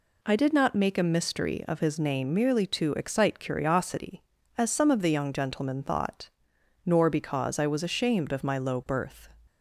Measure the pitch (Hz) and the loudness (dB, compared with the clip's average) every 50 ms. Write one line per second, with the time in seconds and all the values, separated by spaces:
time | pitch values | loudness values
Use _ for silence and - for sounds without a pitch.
0 | _ _ _ _ _ - 208 214 285 294 302 285 269 233 - 202 196 196 196 - | _ _ _ _ _ 0 2 4 4 4 4 4 4 4 2 2 2 2 2 2
1 | 175 170 165 170 - - - - - - - - - - 160 - 165 156 151 160 | 0 2 2 0 0 -2 -4 -4 -4 -2 -4 -6 -4 -6 -4 -2 -2 -2 0 0
2 | 151 147 139 135 131 131 160 196 240 262 254 226 190 - - - 165 151 - - | -2 0 0 -2 -2 0 0 0 2 2 2 0 0 -2 -2 -2 -2 -2 -2 -4
3 | - - - - 214 175 - - - - 151 - 147 156 165 180 - - - - | -6 -4 0 2 0 0 0 -4 -8 -6 -4 -2 0 2 2 2 0 -2 -8 -8
4 | - - 196 - _ _ _ _ _ _ _ - 240 226 - - 302 302 277 214 | -8 -10 -14 -18 _ _ _ _ _ _ _ -2 -2 -2 0 2 4 4 4 4
5 | 180 165 151 147 143 143 139 147 139 131 127 - 139 131 131 135 135 - - 76 | 2 2 2 2 0 -2 -2 -2 -4 -4 -4 -6 -6 -4 -4 -6 -4 -4 -2 -2
6 | - - - _ - - _ _ _ _ _ _ _ _ _ _ _ 175 170 165 | -2 -4 -8 _ -20 -20 _ _ _ _ _ _ _ _ _ _ _ 2 4 4
7 | 165 160 147 151 - - - 135 123 - - - 151 147 147 147 175 - - - | 4 4 2 0 -2 -2 -4 -2 -2 -2 0 0 0 0 0 -2 -4 -4 -2 -2
8 | 247 240 240 190 147 - 139 131 - 139 135 135 131 135 127 123 - - 139 131 | 0 0 2 0 0 -2 -4 -2 -2 -2 -2 -2 -2 -2 -4 -4 -2 -2 -2 -2
9 | - - - - - - - - _ _ _ _ | -2 -6 -10 -20 -20 -20 -20 -20 _ _ _ _